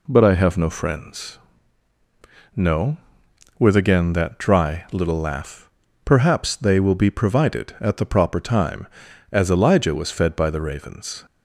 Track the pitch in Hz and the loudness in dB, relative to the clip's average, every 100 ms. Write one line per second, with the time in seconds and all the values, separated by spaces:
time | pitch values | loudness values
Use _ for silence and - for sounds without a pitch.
0 | - 123 107 92 92 87 82 - 82 78 | 2 4 6 4 2 2 -4 -4 -8 -8
1 | - - - - _ _ _ _ _ _ | -12 -16 -18 -20 _ _ _ _ _ _
2 | _ _ - - _ - 90 80 117 156 | _ _ -20 -20 _ -2 0 0 -2 -6
3 | _ _ _ _ _ _ 110 101 98 90 | _ _ _ _ _ _ 4 4 2 2
4 | 85 85 80 - - 95 78 76 - 98 | 2 -2 -4 -4 2 2 2 -6 -8 -6
5 | 85 82 80 69 - - _ _ _ _ | -2 -2 -4 -8 -12 -20 _ _ _ _
6 | - 135 156 156 - - 104 95 98 95 | 2 2 4 0 -4 -4 0 2 2 2
7 | 101 - 104 123 151 - - - 110 - | 0 0 -2 0 -2 -4 -12 -6 -6 -4
8 | 101 101 85 90 - 113 78 - - - | -2 0 0 -2 -2 -2 -2 -6 -16 -20
9 | - - _ 104 90 90 120 185 98 76 | -20 -20 _ -2 0 2 4 2 0 -4
10 | 80 - 85 80 80 78 78 73 - - | -6 -2 -2 0 -4 -2 -8 -10 -14 -16
11 | - - - _ | -16 -16 -20 _